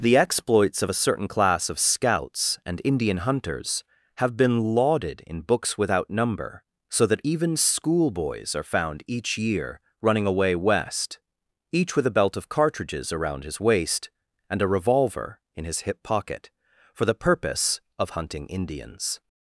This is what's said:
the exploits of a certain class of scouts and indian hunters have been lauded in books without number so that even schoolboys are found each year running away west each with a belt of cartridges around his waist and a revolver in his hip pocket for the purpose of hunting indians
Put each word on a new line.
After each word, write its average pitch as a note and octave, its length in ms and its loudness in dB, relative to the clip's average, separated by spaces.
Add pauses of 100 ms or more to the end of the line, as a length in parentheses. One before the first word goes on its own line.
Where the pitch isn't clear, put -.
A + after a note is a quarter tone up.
the A#2+ 160 6
exploits A2+ 640 4
of F#2+ 80 0
a F#2+ 80 -2
certain G2+ 320 0
class F#2 400 2
of D#2+ 100 -6
scouts - 840 0
and F2 220 -6
indian A#2 320 2
hunters F2+ 680 -4 (320)
have B2 220 -2
been A#2 360 4
lauded A#2+ 520 0
in E2 160 -8
books - 360 0
without F#2+ 320 2
number G#2 540 -4 (240)
so - 180 2
that G#2 180 0
even D#3+ 320 0
schoolboys F2+ 960 0
are D2+ 80 -4
found D#2+ 460 -2
each A#2+ 280 -6
year G2 440 -2 (200)
running G#2+ 240 2
away F#2+ 300 2
west F#2 640 0 (540)
each F3 240 0
with C3 100 2
a B2 60 0
belt G2 240 2
of G2 120 -8
cartridges F#2+ 640 -2
around D#2 300 -4
his D2 160 -10
waist F#2+ 520 0 (380)
and G2 140 -2
a G2 60 2
revolver G2 720 0 (160)
in D#2+ 80 -8
his E2 160 -6
hip - 240 -6
pocket - 480 -4 (420)
for B2 100 -2
the A2 160 0
purpose - 600 0 (180)
of G2 120 -2
hunting D#2+ 360 -8
indians D#2 760 -8 (220)